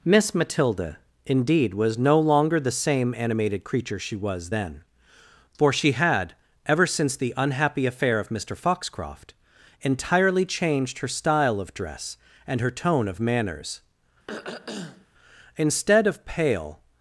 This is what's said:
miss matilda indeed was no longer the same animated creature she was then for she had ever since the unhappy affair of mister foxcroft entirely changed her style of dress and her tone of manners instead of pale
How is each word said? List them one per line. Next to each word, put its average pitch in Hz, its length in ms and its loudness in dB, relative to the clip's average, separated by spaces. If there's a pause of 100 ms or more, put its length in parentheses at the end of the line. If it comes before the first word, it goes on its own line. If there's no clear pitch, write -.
miss 202 300 4
matilda 113 640 0 (300)
indeed 131 480 2
was 110 240 0
no 143 200 4
longer 156 400 4
the 127 120 0
same 127 440 0
animated 110 480 -2
creature 110 360 -4
she - 160 -8
was 95 340 -6
then 90 360 -6 (680)
for 143 220 2
she 143 200 2
had 123 420 0 (320)
ever 160 200 4
since 143 300 -2
the 123 200 -4
unhappy 139 480 0
affair 120 360 0
of - 100 -10
mister 107 240 -6
foxcroft - 800 -6 (460)
entirely 185 640 2
changed 143 540 -2
her 127 100 -6
style 143 500 0
of 92 160 -8
dress - 420 -10 (300)
and 127 140 -4
her 123 100 0
tone 127 380 0
of 90 100 -8
manners 110 640 -4 (1800)
instead 202 500 4
of - 200 -2
pale 92 560 -2 (200)